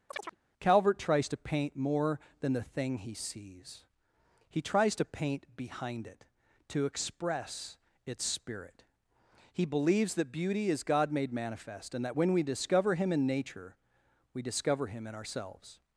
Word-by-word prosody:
Calvert 200 +1 +7
tries 150 -5 +3
to 145 - -4
paint 145 -1 -2
more 145 +2 +1 0.2
than 140 -3 +1
the 120 -3 -1
thing 130 0 -3
he 115 -3 -10
sees; 95 -3 -9 0.6
he 160 - -2
tries 210 +6 +4
to 160 - +1
paint 140 -3 -4
behind 120 -3 -7
it, - - -21 0.4
to 145 -2 +1
express 170 +4 -4 0.3
its - - -4
spirit. - - -4 0.7
He 180 - +1
believes 175 +7 +3
that 165 -7 -1
Beauty 195 +4 0
is 145 - +1
God 150 -1 +3
made 135 -4 0
manifest, 115 -3 -7
and 125 -1 -2
that 125 +4 -5
when 170 +4 +4
we 175 -2 +5
discover 185 - +3
Him 190 +1 +1
in 145 -5 +3
Nature 130 -9 -3 0.6
we 125 - -6
discover 140 +3 +1
Him 110 +1 -9
in 110 - -10
ourselves. 110 0 -9
145 Hz, 155 wpm, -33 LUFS, 125-170 Hz, 0.7 s, Calvert